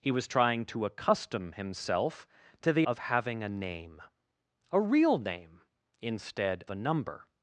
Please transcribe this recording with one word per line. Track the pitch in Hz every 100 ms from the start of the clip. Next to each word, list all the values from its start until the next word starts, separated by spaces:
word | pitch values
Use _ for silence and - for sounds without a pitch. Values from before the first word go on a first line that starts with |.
He | 135
was | 127 -
trying | 131 120 117
to | 113 117
accustom | 104 - - 214 - 107 87
himself | 80 98 92 - 90 135 - - _ - _
to | 165
the | 156
of | 151 120
having | - 120 120 113
a | 104
name. | 101 95 85 82 80 - _ _ _ _ _ _
A | 185
real | 208 294 320 190
name | 98 87 82 82 _ _ _ _
instead | 117 110 - - 98 92 -
a | 98
number. | 120 160 113 - - _